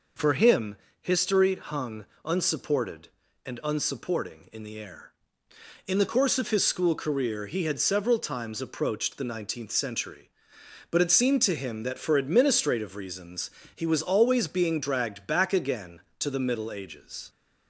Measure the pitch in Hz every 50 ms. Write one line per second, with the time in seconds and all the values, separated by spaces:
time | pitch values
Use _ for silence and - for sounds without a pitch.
0 | _ _ _ - - 151 135 135 202 240 202 131 110 104 104 - _ _ _ _
1 | _ - 180 175 - - 202 190 190 190 190 185 - - 156 143 131 117 110 110
2 | 104 _ _ _ _ 156 170 185 - - - 131 - - 147 135 117 95 85 78
3 | - - _ _ _ _ _ _ _ 131 123 117 - 151 151 151 - - 139 117
4 | - - 180 147 104 90 80 80 90 - - 110 107 107 107 107 104 95 82 73
5 | - - _ _ _ _ _ _ _ _ - - - - - - _ - 190 202
6 | 202 - - 254 277 262 - 262 247 - 226 202 - - - - 180 175 156 -
7 | - 151 143 139 131 117 107 104 104 101 143 190 165 156 143 131 - - 196 208
8 | 190 233 240 220 - - 143 123 117 110 110 107 131 - - - 151 127 110 101
9 | - - - - 131 120 117 110 104 - - 123 113 104 - - - 127 120 -
10 | - 95 76 73 67 _ _ _ _ _ - - - - - - - _ - 170
11 | 180 170 - - 247 262 277 247 - - 170 123 135 123 113 110 110 127 131 -
12 | - - 156 139 135 131 165 233 277 294 - - - 151 127 113 107 92 90 104
13 | 95 92 87 90 87 87 90 90 - - - - - - _ - 165 160 160 135
14 | - - 185 208 233 247 254 247 190 151 - 185 175 165 165 156 - 143 139 127
15 | 120 113 104 - - - 151 170 185 185 196 180 143 135 127 110 92 87 87 85
16 | _ _ _ _ - 147 131 135 127 127 123 110 110 113 107 101 98 90 73 73
17 | - - - - - - _ _ _ _ _ _ _